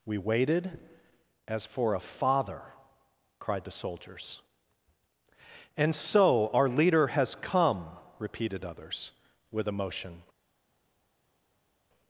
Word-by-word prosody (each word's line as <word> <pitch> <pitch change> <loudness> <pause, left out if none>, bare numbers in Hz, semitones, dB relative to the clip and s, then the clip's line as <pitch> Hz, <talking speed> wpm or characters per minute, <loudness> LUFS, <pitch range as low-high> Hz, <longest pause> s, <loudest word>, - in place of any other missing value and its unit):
"We 105 -2 -3
waited 140 - 0 0.7
as 110 -1 -4
for 115 -4 -1
a 95 - -1
father!" 135 +6 -1 0.6
cried - - -4
the - - -10
soldiers. 85 - -9 1.4
"And 155 +1 +3
so 150 - +5
our 140 - +5
leader 155 +3 +5
has 135 0 +1
come!" 110 - +1 0.2
repeated 105 -3 -5
others, 85 -2 -7 0.4
with 110 -1 -3
emotion. 95 -4 -5
115 Hz, 95 wpm, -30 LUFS, 100-150 Hz, 1.4 s, so